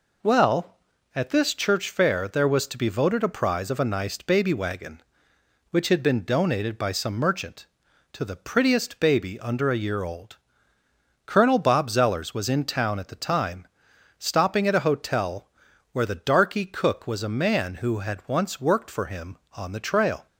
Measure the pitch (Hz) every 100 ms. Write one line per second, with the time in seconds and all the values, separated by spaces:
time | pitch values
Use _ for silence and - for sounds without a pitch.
0 | _ _ 202 247 139 135 - _ _ _
1 | _ 139 127 294 294 - - 196 - -
2 | 175 92 98 143 143 135 - - 117 101
3 | 156 226 202 - 107 87 95 131 127 98
4 | 98 - - 190 190 127 90 90 80 80
5 | _ _ _ _ _ _ _ 170 - 175
6 | 139 123 90 127 190 101 110 113 101 95
7 | 113 104 160 190 85 - - _ _ _
8 | _ - 107 92 - 240 262 247 - -
9 | 160 131 92 107 120 120 139 123 104 104
10 | 90 85 101 - _ _ _ _ _ _
11 | _ _ - 202 247 254 131 131 139 113
12 | 120 87 - 113 104 135 139 - 113 101
13 | 90 - - 170 92 90 - _ _ _
14 | _ _ - 160 185 208 202 196 151 143
15 | - 127 92 95 _ _ _ _ _ 127
16 | 113 90 - 147 196 107 98 - 151 -
17 | - 107 107 113 190 208 92 92 120 110
18 | 101 101 - 139 196 - 135 214 - -
19 | 87 92 85 - _ - 90 107 - 202
20 | 202 82 _